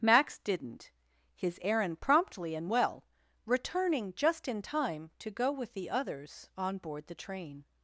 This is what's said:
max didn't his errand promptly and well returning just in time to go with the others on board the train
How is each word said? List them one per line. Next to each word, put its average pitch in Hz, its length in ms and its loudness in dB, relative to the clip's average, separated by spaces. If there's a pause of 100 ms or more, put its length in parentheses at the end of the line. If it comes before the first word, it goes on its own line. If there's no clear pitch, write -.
max 226 380 6
didn't 160 520 -6 (500)
his 175 220 -2
errand 202 360 0
promptly 202 540 2
and 165 180 -2
well 180 360 2 (400)
returning 254 680 0
just - 340 0
in 220 140 -2
time 165 560 -2
to - 120 -8
go 240 220 0
with 269 200 -6
the 190 180 -6
others 170 680 -6
on 190 200 -2
board 151 280 -8
the 175 80 -12
train 160 500 -10 (200)